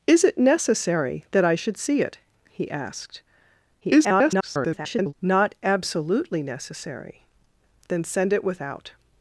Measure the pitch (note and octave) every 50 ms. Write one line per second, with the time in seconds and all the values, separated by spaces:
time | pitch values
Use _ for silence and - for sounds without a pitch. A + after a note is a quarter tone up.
0 | _ - D#4+ E4 - E4+ - - B3 C4 D4 - - - D3+ - - F3+ E3+ E3
1 | C#3 B2+ D3 D3+ _ _ - F#3+ F3+ E3+ E3 D#3+ - A3+ G3 - - - C#4+ C4+
2 | E3+ - - _ _ _ _ _ _ _ _ - - - - D3 C3 F#2+ - -
3 | - - - - _ _ _ _ _ _ _ _ _ _ _ _ _ - E3+ D4+
4 | - G3+ F#3+ F#3+ C4 D#4 F#3 F#3+ - - - D3 B2 D#3+ D#3 - D3+ - - A3+
5 | G3 D3 C#3+ _ - F3+ F#3+ F#3+ G#3 G#3 - _ - F#3+ G3 G3 E3+ - - E3
6 | D3+ D#3 F#3+ C4 F4 - F#3 D#3+ C#3+ C#3 B2 C3 - - D#3+ - - E3+ C3 -
7 | - - - _ _ _ _ _ _ _ _ _ _ _ _ _ _ - F#3 E3+
8 | E3 - - G3 F#3 G3 G3+ G3+ - F#3+ F3+ - C#3+ C#3 C3 - _ - - _
9 | _ _ _ _